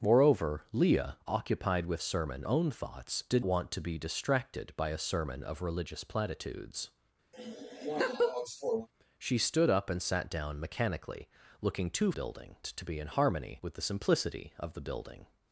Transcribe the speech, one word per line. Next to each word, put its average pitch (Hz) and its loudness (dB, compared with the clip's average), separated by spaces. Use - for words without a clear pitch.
Moreover, 107 6
Leah, 110 4
occupied 92 0
with 85 -2
sermon 69 -2
own 147 2
thoughts, - -8
did 120 4
want 90 2
to 90 -4
be 80 -2
distracted - -2
by 78 -2
a 78 -2
sermon 71 -2
of 76 -6
religious 85 -4
platitudes. - -6
She - 0
stood 156 4
up 98 4
and 90 0
sat - 0
down 73 -2
mechanically, - -4
looking 95 0
too 208 2
building 58 -6
to - -10
be 78 -4
in 76 -6
harmony 80 0
with 90 -6
the - -6
simplicity - 0
of 82 -6
the - -8
building. 62 -8